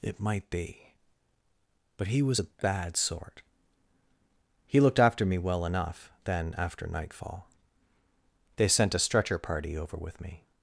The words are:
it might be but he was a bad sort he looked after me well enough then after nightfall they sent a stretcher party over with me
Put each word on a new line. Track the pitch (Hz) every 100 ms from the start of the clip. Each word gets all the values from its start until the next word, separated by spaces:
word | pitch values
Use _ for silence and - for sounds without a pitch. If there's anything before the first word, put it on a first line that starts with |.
it | 104 -
might | 104 104 -
be | 87 85 - - _ _ _ _ _ _ _ _ _ _ -
but | 98
he | 131
was | 135 117
a |
bad | 85 _ 98 95 87 -
sort | - 80 - - _ _ _ _ _ _ _ _ _ _ _ _ _
he | 139
looked | 139 -
after | 117 -
me | 98 92
well | 90 90
enough | 85 92 82 - - _
then | - 87 82 82
after | 85 - 80
nightfall | 82 80 - - 95 - _ _ _ _ _ _ _ _ _ _ -
they | 104
sent | - 101
a | 104
stretcher | - 117 - 90
party | - 78 78 78
over | 76 78
with | 82 -
me | 78 85 _ _